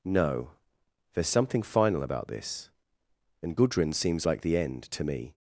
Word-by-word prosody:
"No. 75 -10 +1 0.6
There's 85 -1 0
something 120 +5 +3
final 110 -2 +3
about - - -4
this. - - -7 0.7
And 85 -1 -6
Gudrun 90 -12 +4
seems 85 +1 +1
like 80 -2 +1
the 85 0 +1
end, 65 -8 -2
to - - -3
me. 70 -1 -5
85 Hz, 150 wpm, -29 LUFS, 75-95 Hz, 0.7 s, Gudrun